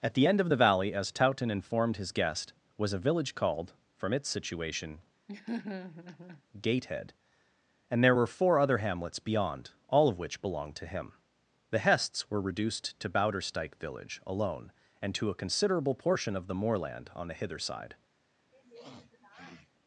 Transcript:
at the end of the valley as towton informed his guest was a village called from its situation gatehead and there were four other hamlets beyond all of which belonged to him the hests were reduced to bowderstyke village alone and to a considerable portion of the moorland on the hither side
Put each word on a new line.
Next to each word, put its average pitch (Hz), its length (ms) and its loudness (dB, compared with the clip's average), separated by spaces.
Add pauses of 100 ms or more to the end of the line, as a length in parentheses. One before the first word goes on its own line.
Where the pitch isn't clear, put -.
at 123 120 0
the 131 100 8
end 196 160 6
of 180 100 2
the 151 80 6
valley 101 380 6
as 98 160 -2
towton 131 400 2
informed 113 460 0
his 95 160 -8
guest 82 400 -2 (240)
was 104 160 0
a 98 80 -2
village 143 340 0
called 87 380 -2 (240)
from 95 160 -2
its 139 160 -2
situation 82 720 -6 (1600)
gatehead 110 520 -2 (800)
and 120 120 4
there 127 120 8
were 120 140 4
four 175 340 4
other 135 160 4
hamlets 87 420 -4
beyond 92 520 -2 (180)
all 147 180 6
of 95 120 2
which 82 220 -8
belonged 76 360 -6
to 82 100 -10
him 76 260 -8 (580)
the 110 80 2
hests - 520 2
were 104 100 0
reduced 101 600 -2
to 104 80 -4
bowderstyke 95 640 -2
village 64 500 -10
alone 87 460 -4 (300)
and 101 140 -4
to 107 140 -2
a 92 60 -4
considerable 139 600 -2
portion 117 420 -2
of 90 100 -6
the 95 80 -4
moorland 90 580 -2
on 87 140 -8
the 85 80 -8
hither 82 240 -8
side - 380 -10 (1900)